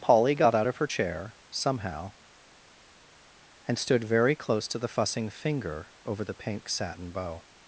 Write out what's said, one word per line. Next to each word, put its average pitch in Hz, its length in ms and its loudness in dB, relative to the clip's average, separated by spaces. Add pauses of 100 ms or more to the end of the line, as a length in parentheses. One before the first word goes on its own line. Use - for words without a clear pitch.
Polly 123 340 6
got 143 200 6
out 110 120 4
of 123 120 -2
her 151 100 0
chair 90 520 -4 (140)
somehow, 95 640 -4 (1500)
and 120 120 0
stood 117 260 2
very 117 300 4
close 110 340 -2
to 117 100 -6
the 117 100 -2
fussing 110 420 -2
finger 101 640 -4 (120)
over 107 200 -4
the 110 100 -6
pink - 340 -8
satin 87 440 -6
bow. 87 340 -8 (220)